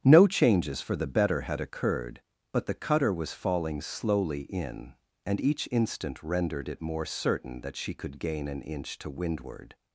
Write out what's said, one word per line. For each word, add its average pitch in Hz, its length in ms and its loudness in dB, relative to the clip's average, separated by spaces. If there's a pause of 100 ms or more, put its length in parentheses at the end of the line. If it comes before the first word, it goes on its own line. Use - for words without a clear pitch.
No 156 220 12
changes 92 560 4
for - 160 -4
the 76 140 -2
better 90 340 2
had 76 180 -6
occurred, 69 600 -4 (320)
but 120 140 -2
the 98 80 -4
cutter 147 380 0
was 82 200 -4
falling 80 480 -2
slowly 92 600 -2
in, 65 520 -8 (300)
and 98 160 0
each 143 320 -2
instant 113 500 -2
rendered 78 460 -2
it 78 140 -8
more 80 240 -4
certain 64 560 -4
that 69 140 -8
she - 180 -8
could 69 240 -10
gain 78 300 -4
an 69 120 -6
inch - 380 -8
to - 100 -10
windward. 67 680 -6 (180)